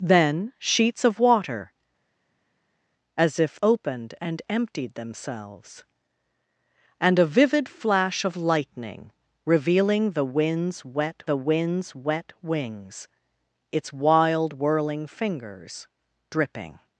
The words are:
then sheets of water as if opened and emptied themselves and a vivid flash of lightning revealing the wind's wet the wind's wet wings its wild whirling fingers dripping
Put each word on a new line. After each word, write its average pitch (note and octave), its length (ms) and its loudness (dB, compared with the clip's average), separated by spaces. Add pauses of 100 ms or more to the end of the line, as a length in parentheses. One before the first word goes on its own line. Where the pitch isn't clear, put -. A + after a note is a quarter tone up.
then E3+ 540 4
sheets - 480 0
of A3 140 2
water G3 540 2 (1400)
as D#3+ 220 2
if D#3 240 0
opened C3+ 580 0
and E3 260 -6
emptied G3+ 460 -4
themselves A2 920 -12 (1160)
and F3+ 180 4
a F3 80 8
vivid C4 420 4
flash F#3+ 560 -2
of F#3 120 -4
lightning D3+ 760 -4 (340)
revealing F#3+ 680 2
the D3+ 140 0
wind's D#3+ 600 -2
wet D3 380 -6
the D3 140 0
wind's E3 580 -2
wet D3+ 460 -4
wings A#2 640 -6 (640)
its - 220 -4
wild D#3+ 640 2
whirling D3+ 520 -2
fingers A#2 800 -8 (420)
dripping A#2+ 520 -6 (200)